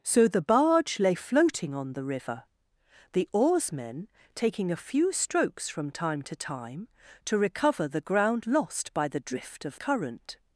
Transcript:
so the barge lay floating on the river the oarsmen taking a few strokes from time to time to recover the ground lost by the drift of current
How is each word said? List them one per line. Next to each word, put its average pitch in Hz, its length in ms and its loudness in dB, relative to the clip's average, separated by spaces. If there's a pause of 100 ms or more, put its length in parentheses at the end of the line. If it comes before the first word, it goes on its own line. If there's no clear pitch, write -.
so 233 240 6
the 196 140 2
barge 311 580 4
lay 185 160 4
floating 247 600 0
on 135 180 -6
the 135 100 -6
river 131 400 -6 (680)
the - 180 0
oarsmen 196 760 0 (280)
taking 208 360 -2
a 175 40 0
few 320 360 0
strokes - 580 -2
from 147 220 -6
time 156 320 -4
to - 120 -10
time 131 520 -10 (380)
to 214 120 0
recover 202 500 2
the 151 140 -2
ground 214 460 0
lost - 460 -2
by 151 140 0
the 190 120 -4
drift - 460 -8
of 143 140 -10
current 170 640 -4 (160)